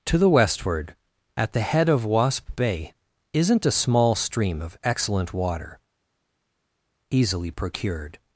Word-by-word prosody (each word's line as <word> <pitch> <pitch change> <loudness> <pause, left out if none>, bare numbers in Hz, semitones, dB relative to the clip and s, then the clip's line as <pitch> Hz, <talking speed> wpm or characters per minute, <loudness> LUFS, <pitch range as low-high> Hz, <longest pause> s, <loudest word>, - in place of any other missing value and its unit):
To 165 - +2
the 195 +2 +6
westward, 90 - +2 0.4
at 110 - -2
the 120 - 0
head 160 +8 +2
of 140 -8 +3
Wasp 115 +2 0
Bay, 100 -11 -3 0.4
isn't 185 +7 +3
a 145 - +4
small 120 -2 +3
stream 95 -11 -2
of 85 +5 -11
excellent 100 -7 -1
water, 90 -3 -5 1.3
easily 95 -10 0
procured. 85 -3 -7
110 Hz, 130 wpm, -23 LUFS, 90-130 Hz, 1.3 s, the